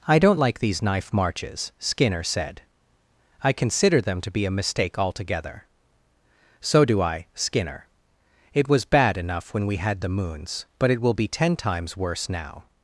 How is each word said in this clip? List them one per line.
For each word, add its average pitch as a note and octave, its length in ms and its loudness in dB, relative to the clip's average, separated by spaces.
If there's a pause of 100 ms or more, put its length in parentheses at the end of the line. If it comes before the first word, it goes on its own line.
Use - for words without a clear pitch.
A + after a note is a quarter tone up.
"I D#3 100 6
don't F#3 220 6
like B2+ 220 0
these G#2 220 0
knife G2 300 -2
marches," G2 640 -2
Skinner F#2 460 0
said. - 380 -6 (800)
"I C3+ 100 2
consider C#3+ 480 2
them F#2 220 -2
to F#2+ 100 -8
be G#2 140 0
a F#2 40 0
mistake G2 480 -2
altogether." F#2 680 -4 (960)
"So D3+ 260 4
do G#2 160 2
I, D#2+ 320 -2
Skinner. - 540 -4 (680)
It C#3+ 140 2
was C#3 180 4
bad A#2+ 320 4
enough F2 360 -6
when G#2 120 0
we G2+ 100 0
had F#2+ 260 -2
the F#2 80 -4
moons, F#2 560 -6 (120)
but B2+ 120 2
it A#2+ 120 2
will A#2+ 120 2
be G#2+ 140 0
ten E3+ 280 0
times E2+ 420 -4
worse F2 320 -4
now. F2 340 -8 (200)